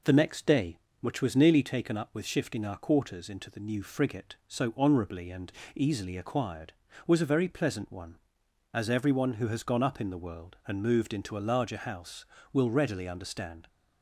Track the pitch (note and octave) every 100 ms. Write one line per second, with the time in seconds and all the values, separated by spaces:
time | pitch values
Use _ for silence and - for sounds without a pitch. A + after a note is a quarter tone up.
0 | - C3+ D#3 - - C#3+ F2 - _ _
1 | A#2 - B2+ B2+ D#3+ D#3 - B2+ - G#2+
2 | A2+ G#2+ - D3 - A#2+ G#2 G2+ - D3
3 | - F2+ F2 F#2+ - - G#2 G#2 F#2+ -
4 | C3+ F#2 - - _ - B2 B2 C#3+ C#3
5 | G2 F#2 F2 F#2 F2+ - - - C#3 C3
6 | F#2 F2+ - D3 A2 D#2+ D#2+ _ _ -
7 | - E3 D#3 D3+ F3+ - D#3 G#2+ G2 G2
8 | E2+ E2+ _ _ _ _ _ A#2 G#2+ B2
9 | C#3 C3 C3 A2 A#2 A2+ - A#2+ C3+ -
10 | G#2 F2+ F2 E2 F2 - - G2+ A2 A#2+
11 | G#2+ G#2 - G#2 G#2 B2 A2 G#2+ B2+ F#2
12 | E2+ - - - - C3+ B2 B2+ C#3 F#2+
13 | F2+ F2+ - - F2 E2 - _ _ _